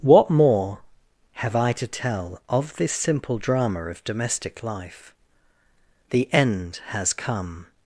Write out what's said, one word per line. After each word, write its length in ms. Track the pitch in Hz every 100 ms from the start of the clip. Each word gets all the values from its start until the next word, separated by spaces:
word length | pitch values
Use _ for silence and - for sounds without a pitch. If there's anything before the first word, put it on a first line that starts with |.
What 280 | 135 175 -
more 480 | 156 147 104 98 101 - _ _ _ _
have 220 | - 120
I 180 | 117 120
to 120 | 120
tell 560 | 123 - 127 104 87 92 -
of 260 | 123 151 -
this 140 | 165
simple 460 | - - 147 - 117
drama 460 | 117 131 120 90
of 200 | 82 87
domestic 600 | - 110 117 - 90 -
life? 500 | 113 101 87 - - _ _ _ _ _ _ _ _ _ _
The 180 | 123 131
end 460 | 143 131 98 87 - -
has 260 | 107 92
come. 540 | - - 110 90 85 85 _